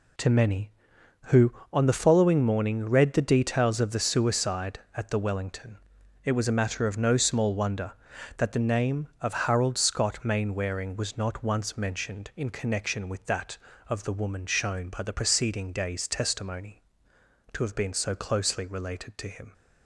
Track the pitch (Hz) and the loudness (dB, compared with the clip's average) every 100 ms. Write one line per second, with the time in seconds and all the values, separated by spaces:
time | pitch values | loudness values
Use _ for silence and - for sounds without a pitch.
0 | _ - 127 120 113 95 104 _ _ _ | _ -2 4 6 4 2 -4 _ _ _
1 | - _ - 127 120 - - 156 135 - | -20 _ 6 8 8 2 -2 2 4 4
2 | 160 170 175 160 120 107 107 110 110 127 | 6 8 6 4 4 2 0 -2 2 6
3 | 143 156 139 131 127 - 120 110 113 113 | 6 4 4 2 2 2 2 2 0 0
4 | - 135 117 - - 92 95 - - - | 0 2 2 0 -2 -2 -6 -10 -12 -10
5 | 107 110 104 98 95 - 117 104 - - | -4 -2 -2 -4 -6 -12 -16 -18 -20 -20
6 | - _ - 123 117 113 110 - 113 101 | -20 _ -2 0 2 2 0 0 -2 0
7 | 117 123 - 120 107 101 101 98 87 - | 2 4 2 2 2 2 0 -2 -6 -12
8 | - - - - 113 123 117 117 123 143 | -20 -18 -16 -4 -2 2 2 2 0 -2
9 | 147 _ 117 - - 120 127 123 - - | -6 _ -6 -4 0 2 2 0 -2 0
10 | 107 - 120 107 104 98 98 95 95 98 | -2 0 -2 0 0 -2 -2 -2 -6 -6
11 | 104 - 110 - 113 107 104 - 98 90 | -6 -2 -4 -2 -2 -2 -2 -4 -4 -4
12 | - 101 101 - 131 - 120 104 - 107 | -8 -10 -12 -8 -8 -4 -2 -2 -2 -6
13 | 92 95 - 95 - - - - - 110 | -6 -8 -4 -4 -4 -16 -18 -20 -8 -6
14 | - 98 104 98 90 - 104 92 90 - | -4 -4 -4 -4 -4 -4 -2 -6 -8 -8
15 | 101 - 113 - 117 101 92 90 92 92 | -6 -4 0 0 0 -2 -6 -6 -6 -6
16 | - - 120 - 95 90 104 - _ _ | -6 -4 -4 -4 -6 -10 -12 -18 _ _
17 | _ _ _ _ _ - 117 104 98 - | _ _ _ _ _ -6 -4 -2 -4 -2
18 | - 95 - 107 98 - 92 98 90 90 | -4 -4 -2 -2 -2 -4 -8 -8 -8 -8
19 | - - 101 - - - _ _ | -12 -12 -14 -12 -18 -20 _ _